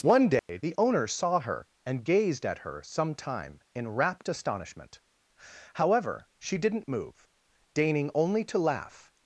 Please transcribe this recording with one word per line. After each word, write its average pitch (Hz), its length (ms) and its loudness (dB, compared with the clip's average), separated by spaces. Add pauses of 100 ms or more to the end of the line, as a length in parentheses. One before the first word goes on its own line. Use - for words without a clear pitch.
One 247 260 6
day 117 280 2
the 147 220 -4
owner 208 260 2
saw 175 360 0
her, 98 260 -6 (180)
and 127 200 -4
gazed 175 420 2
at 92 140 -4
her 73 240 -12
some 160 320 -4
time 73 460 -10 (140)
in 120 140 -6
rapt 156 400 -2
astonishment; - 720 -8 (720)
however, 165 540 0 (120)
she - 200 -4
didn't 208 300 0
move, 110 400 -6 (440)
deigning 151 420 2
only 196 300 2
to - 140 -2
laugh. - 540 -2 (120)